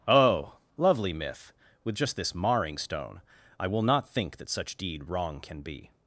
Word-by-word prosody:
Oh, 135 -1 +7 0.2
lovely 150 - +4
myth, 80 -1 -8 0.3
with 115 -2 -3
just 130 +4 0
this 95 -3 -2
marring 90 -4 +1
stone! 75 - -6 0.4
I 95 - -1
will 110 +4 0
not 135 +2 +4
think - - -3
that - - -14
such - - -4
deed 80 -6 -6
wrong 85 -5 -4
can 75 -2 -13
be. - - -12
95 Hz, 180 wpm, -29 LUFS, 80-120 Hz, 0.4 s, Oh